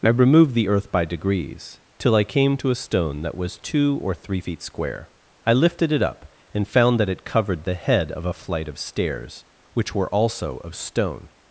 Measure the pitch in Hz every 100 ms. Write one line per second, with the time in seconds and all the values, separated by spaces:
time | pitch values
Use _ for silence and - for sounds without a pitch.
0 | 110 120 127 156 156 117 98 101 - 92
1 | 82 82 98 98 69 - - - _ _
2 | 127 110 104 139 139 139 135 127 - 98
3 | 80 73 80 - 90 - - 147 143 139
4 | 95 87 - 95 90 82 - - 76 50
5 | - _ _ _ - 123 170 - 160 147
6 | 85 - - _ _ 104 101 127 120 117
7 | 98 92 - 117 104 85 82 90 - 113
8 | 78 78 87 - - 82 76 71 - -
9 | 85 62 58 - _ _ _ 120 - 98
10 | 92 101 113 - 78 64 85 82 - -
11 | 95 65 80 _ _